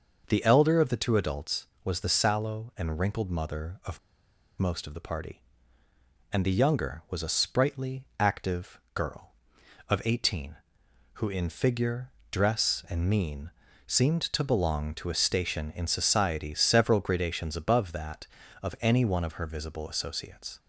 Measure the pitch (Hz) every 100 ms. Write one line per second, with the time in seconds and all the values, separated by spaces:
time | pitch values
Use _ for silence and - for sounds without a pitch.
0 | _ _ - 104 110 131 151 165 143 117
1 | - 110 85 71 - - - _ - 87
2 | 92 - 110 107 110 110 113 - 85 78
3 | 98 113 95 85 76 76 80 90 - -
4 | _ _ _ _ _ - 92 82 - 73
5 | - 80 80 - _ _ _ _ _ _
6 | _ _ _ 101 92 95 139 143 73 80
7 | _ 87 82 - - - 143 - 131 131
8 | - - 104 - 92 87 90 - _ -
9 | 78 - - _ _ _ - - - 101
10 | 113 117 - 85 71 76 _ _ _ _
11 | _ - 107 95 87 - 131 120 120 120
12 | 127 _ - 92 101 110 - - - 85
13 | 87 107 82 73 76 _ _ - - -
14 | 131 165 - - 135 117 85 76 76 76
15 | 87 80 - 95 85 - 78 - 87 -
16 | - 110 95 78 78 73 - 113 117 107
17 | - 90 87 - 82 80 80 120 92 82
18 | 78 76 - - - - 95 - 113 123
19 | 117 90 85 - 82 78 78 78 76 -
20 | 73 - - - - -